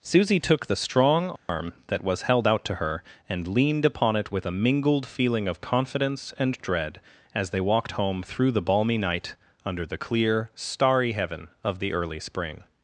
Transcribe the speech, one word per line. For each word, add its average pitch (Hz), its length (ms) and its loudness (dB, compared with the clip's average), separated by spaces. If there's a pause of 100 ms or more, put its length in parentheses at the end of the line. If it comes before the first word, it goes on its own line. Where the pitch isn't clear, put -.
Susie 190 360 4
took - 280 0
the 98 120 0
strong 151 540 2
arm 85 420 -6 (140)
that 92 160 -4
was 92 200 0
held 123 240 4
out 107 160 2
to 95 120 -4
her, 80 280 -4 (240)
and 90 220 -4
leaned 143 340 2
upon 123 320 2
it 107 160 -2
with 98 140 -4
a 90 60 -2
mingled 135 540 2
feeling 117 420 0
of 87 120 -4
confidence 135 800 -2
and 131 220 0
dread 82 400 -4 (340)
as 98 140 -2
they 98 120 -2
walked 107 300 0
home 95 320 -2
through 131 280 0
the 110 100 2
balmy 107 360 2
night 87 380 -4 (300)
under 87 200 -4
the 82 120 -8
clear, 110 580 0
starry 131 600 0
heaven 85 340 -4 (160)
of 95 160 -2
the 98 140 -2
early 82 260 -2
spring. 80 460 -8 (180)